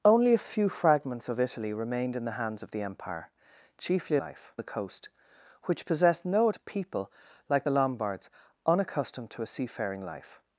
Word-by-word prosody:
Only 235 Hz, +3 st, +8 dB
a 230 Hz, -, +7 dB
few 210 Hz, -1 st, 0 dB
fragments 145 Hz, -10 st, +2 dB
of 120 Hz, 0 st, -3 dB
Italy 115 Hz, -4 st, -1 dB
remained 125 Hz, +3 st, -2 dB
in 120 Hz, -1 st, -4 dB
the 115 Hz, -, -3 dB
hands 110 Hz, -1 st, -4 dB
of -, -, -14 dB
the 105 Hz, -, -4 dB
Empire, 95 Hz, -4 st, -7 dB, 0.5 s
chiefly 175 Hz, -4 st, +1 dB
life -, -, -7 dB
the -, -, -6 dB
coast, -, -, -7 dB, 0.6 s
which 175 Hz, -, -1 dB
possessed 170 Hz, 0 st, +4 dB
no 215 Hz, +5 st, +5 dB
to -, -, -9 dB
people 180 Hz, -, -5 dB, 0.4 s
like 140 Hz, 0 st, +3 dB
the 145 Hz, -, 0 dB
Lombards 125 Hz, -8 st, 0 dB, 0.4 s
unaccustomed 145 Hz, -, +1 dB
to -, -, -8 dB
a 115 Hz, -, -3 dB
seafaring 105 Hz, -6 st, -3 dB
life. 80 Hz, -5 st, -12 dB
125 Hz, 170 wpm, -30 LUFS, 110-175 Hz, 0.6 s, Only